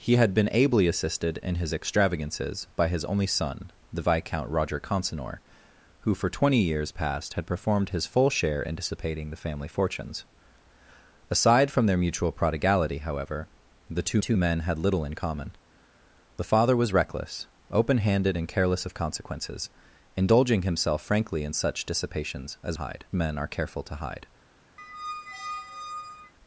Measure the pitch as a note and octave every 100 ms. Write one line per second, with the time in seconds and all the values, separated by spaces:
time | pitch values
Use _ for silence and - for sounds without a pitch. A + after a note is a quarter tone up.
0 | - A#2+ A2+ F#2+ G#2 A2+ C3+ A#2+ F2+ -
1 | D#2 - E2+ D#2 - F2 E2 D#2+ - G#2
2 | G2 E2+ D2 - C#2 - - - E2 F2
3 | D2+ G2+ G2 - C#2+ - - - - -
4 | E2 E2 - E2 A#1+ D#2+ D2+ D2 - G2
5 | - D#2 A#1 - _ - - _ _ _
6 | A2 G2 F#2 - C#3+ C3 F2 D2+ D2+ -
7 | D2+ C#2+ - - E2 F2+ - G#2 F#2+ F2
8 | - B2+ C3 - D#2+ D2 - E2 - -
9 | E2 D#2 D2+ D#2 E2 D2 C#2+ - F#2+ -
10 | - - - _ - _ _ _ - -
11 | - _ - - A#2 A#2+ C#3 - A2 F2+
12 | F2 - F2 - E2 D2+ F2+ G2 D#2 E2
13 | D#2+ C#2+ C#2 D2+ D#2 _ _ _ - E2
14 | - A2 - G#2+ F2 E2 E2 D#2+ F#2 F#2
15 | D2 D2+ E2 D2+ C2+ - _ _ _ _
16 | _ _ _ - - A2 A#2 A#2+ A#2+ F#2
17 | D#2 - - - - _ _ G#2 A#2 B2+
18 | G#2 G2 F#2+ E2+ E2 - F#2 F2+ F2+ -
19 | D#2+ - - C#2+ - - - _ - _
20 | _ - F#2 A2+ B2+ G#2+ F#2 E2+ - D2+
21 | - G#2+ G#2+ D#2+ D2 D2 D#2 - - E2+
22 | - D#2 D2 C#2+ C#2 - - E2 D2 -
23 | - F#2 D#2+ D2 C#2+ - D#2 - - D2
24 | C#2+ - - _ _ _ _ - C6+ C6+
25 | C6+ C6+ C6+ C6+ C6+ C6+ C6+ C6+ C6+ C6+
26 | C6+ C6+ C6+ _